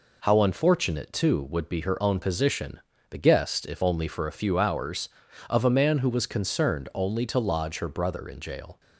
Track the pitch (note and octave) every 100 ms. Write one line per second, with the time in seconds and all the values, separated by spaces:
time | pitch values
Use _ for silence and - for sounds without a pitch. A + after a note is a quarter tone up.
0 | _ _ - G#2+ G2+ - E3 F3 - D2+
1 | - - D#3+ F2 C#2 E2+ D#2+ E2+ F#2 F#2
2 | G#2 F#2+ F#2+ F2+ C#3 - C#2+ - _ _
3 | _ E2+ - A#2+ - - - E2 F#2 E2
4 | D#2+ - D2+ - G#2 F2 G2+ D#2 C#2 F2
5 | - _ _ - - A#2 B2 C3 D3 D3+
6 | B2+ A#2+ - G#2+ G2 - D3 D2+ C#2 -
7 | F#2+ A2 A#2+ C3 G#2+ D#2+ D#2 - E2+ D#2
8 | F2+ E2 - C#2 D#2 C2+ D2 - _